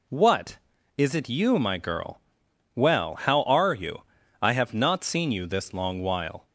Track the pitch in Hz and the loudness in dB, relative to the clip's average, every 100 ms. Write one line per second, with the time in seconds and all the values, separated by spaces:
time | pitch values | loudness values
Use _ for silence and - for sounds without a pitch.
0 | _ 135 220 139 - - _ _ _ - | _ 4 4 4 -4 -18 _ _ _ 0
1 | 143 160 127 127 226 226 104 92 87 82 | 0 0 -2 0 2 2 0 -2 -4 -4
2 | - - _ _ _ _ _ - 143 143 | -6 -12 _ _ _ _ _ 2 2 4
3 | 82 78 - 147 - 143 190 120 80 - | 0 -4 0 2 4 2 2 -2 -6 -10
4 | _ _ _ _ 104 123 120 110 143 185 | _ _ _ _ 0 2 0 0 0 0
5 | - 165 165 101 87 95 - 92 92 92 | -2 -2 -2 -4 -4 -6 -4 -4 -4 -2
6 | 92 90 82 87 _ | -2 -2 -4 -10 _